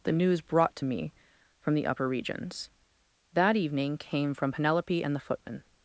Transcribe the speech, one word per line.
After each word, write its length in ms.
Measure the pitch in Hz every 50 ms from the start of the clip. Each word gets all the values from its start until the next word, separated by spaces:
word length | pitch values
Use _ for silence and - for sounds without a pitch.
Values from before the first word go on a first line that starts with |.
| _
The 80 | 185
news 300 | 160 165 180 185 180 165
brought 340 | - - 156 165 165 - _
to 80 | - 139
me 280 | 131 123 - - 151 _ - _ _ _ _ _ _ _ _
from 140 | _ 151 151
the 120 | 151 -
upper 220 | - 131 - 135
regions, 640 | 131 131 123 - - - - - 180 - - - - _ _ _ _ _ _ _ _ _ _ _ _ -
that 220 | 180 180 202 226
evening, 420 | 220 175 147 147 135 139 143 147
came 360 | 151 - - - 143 143 143 139
from 180 | - 143 135
Penelope 540 | 131 - 147 151 160 170 170 - 180 170
and 140 | - 143 143
the 40 | 143
footman. 440 | - - - - _ - 120 143 - _ _ _